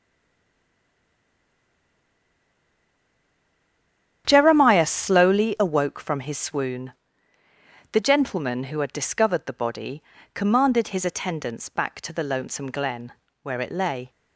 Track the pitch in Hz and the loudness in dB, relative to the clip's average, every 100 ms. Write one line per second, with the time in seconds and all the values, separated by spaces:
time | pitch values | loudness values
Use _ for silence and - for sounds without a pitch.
0 | _ _ _ _ _ _ _ _ _ _ | _ _ _ _ _ _ _ _ _ _
1 | _ _ _ _ _ _ _ _ _ _ | _ _ _ _ _ _ _ _ _ _
2 | _ _ _ _ _ _ _ _ _ _ | _ _ _ _ _ _ _ _ _ _
3 | _ _ _ _ _ _ _ _ _ _ | _ _ _ _ _ _ _ _ _ _
4 | _ _ - 285 302 302 262 196 156 - | _ _ 4 6 8 6 6 6 4 -2
5 | - 180 185 202 220 - 185 147 143 - | 2 4 6 4 0 0 0 2 0 -6
6 | - 143 131 143 - 147 131 127 127 _ | -6 -4 -4 -8 -4 -4 -4 -6 -10 _
7 | _ _ _ _ _ _ _ - _ 220 | _ _ _ _ _ _ _ -20 _ -2
8 | 214 285 269 185 135 123 131 151 139 151 | 2 2 2 -2 -4 -4 -4 -4 -4 -4
9 | - - 220 175 - 123 117 113 113 156 | -8 0 0 0 -4 -4 -4 -4 -10 -10
10 | _ - - - 202 240 269 240 220 185 | _ -20 -18 -4 2 4 4 2 0 -4
11 | 180 - 190 160 127 117 - - 147 - | -4 -4 -6 -4 -6 -10 -8 -6 -6 -8
12 | - 160 143 131 123 - 139 139 139 120 | -10 -6 -4 -4 -4 -10 -8 -4 -4 -6
13 | 120 - _ _ 143 123 127 175 185 131 | -12 -18 _ _ -8 -6 -6 -4 -4 -4
14 | 123 _ _ | -10 _ _